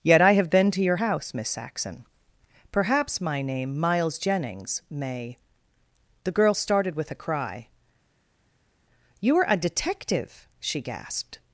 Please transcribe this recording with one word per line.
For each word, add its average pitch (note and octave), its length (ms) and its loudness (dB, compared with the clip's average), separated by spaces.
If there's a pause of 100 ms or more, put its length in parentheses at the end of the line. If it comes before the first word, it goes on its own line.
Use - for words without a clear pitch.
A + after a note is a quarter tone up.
"Yet D#3+ 180 8
I F#3+ 120 8
have G3 160 4
been F#3+ 220 6
to F#3+ 100 -2
your F3+ 160 2
house, F3+ 400 -4
Miss - 160 -6
Saxon. A#2 560 -10 (640)
Perhaps A#3+ 500 0
my D3+ 220 -2
name, C3+ 360 -4
Miles E3+ 420 0
Jennings, B2+ 680 -4
may" B2+ 500 -8 (880)
The F#3 60 -2
girl G#3 240 4
started G3 440 0
with D3+ 140 -4
a - 120 -10
cry. A#2+ 460 -6 (1500)
"You C#4 200 2
are F#4 100 2
a G3+ 80 2
detective!" - 880 -4 (120)
she - 240 -6
gasped. - 560 -10 (140)